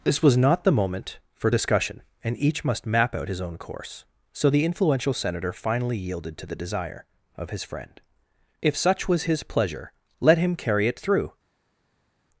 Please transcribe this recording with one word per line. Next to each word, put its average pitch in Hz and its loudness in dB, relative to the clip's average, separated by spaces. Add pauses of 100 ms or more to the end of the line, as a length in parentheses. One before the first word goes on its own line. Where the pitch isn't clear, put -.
This 147 0
was 135 8
not 135 4
the 190 4
moment 95 -2 (160)
for 113 0
discussion, - 0 (200)
and 117 -4
each 143 0
must 123 -2
map 117 0
out 78 -4
his 92 -4
own 85 -8
course. - -12 (260)
So - 2
the 147 4
influential 151 0
senator 87 -4
finally 120 -2
yielded 85 -6
to - -12
the 85 -6
desire 87 -6 (300)
of 85 -8
his 101 -6
friend. - -12 (640)
If 151 0
such - 0
was 175 2
his 165 0
pleasure, 85 -2 (300)
let 160 8
him 175 0
carry 104 0
it 120 -4
through! - -2 (1080)